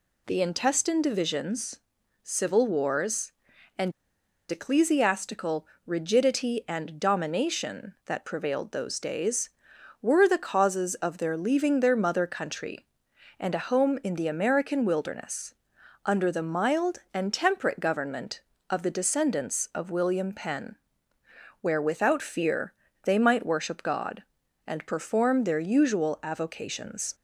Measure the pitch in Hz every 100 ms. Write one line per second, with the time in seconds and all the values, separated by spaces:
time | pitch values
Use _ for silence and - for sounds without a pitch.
0 | _ _ - 185 175 175 254 277 - 330
1 | 302 202 160 151 151 233 - - _ _
2 | _ _ - - 185 196 247 156 139 139
3 | 202 - - _ _ _ - - 185 -
4 | _ _ _ _ - 165 - 285 320 294
5 | 214 190 - 208 170 156 _ _ - 170
6 | 170 226 262 254 247 240 - 165 160 156
7 | 196 196 160 170 320 - - 98 - -
8 | - - - 165 151 135 - - - -
9 | 151 - 185 240 - _ _ - - -
10 | 214 320 392 349 - 196 196 185 180 -
11 | 175 175 165 160 190 277 294 277 247 247
12 | 175 175 175 - 156 - - - _ _
13 | _ _ - _ 185 170 - 254 277 269
14 | 196 170 160 156 214 277 - 285 220 156
15 | - 64 - - - _ _ _ - -
16 | - 202 180 165 165 170 226 311 359 349
17 | _ 190 190 - 349 392 - - 165 156
18 | 139 131 - - _ _ _ 185 180 175
19 | 180 294 302 165 131 - - 175 175 175
20 | 180 185 190 202 170 139 - - _ _
21 | _ _ _ - - _ 180 156 151 160
22 | 214 302 - - 165 - - _ _ _
23 | - 202 233 240 170 156 - 165 170 139
24 | - - _ _ _ _ - 160 - 160
25 | - 220 240 262 208 156 170 254 294 202
26 | 156 - 156 160 165 - 110 - - 208
27 | - -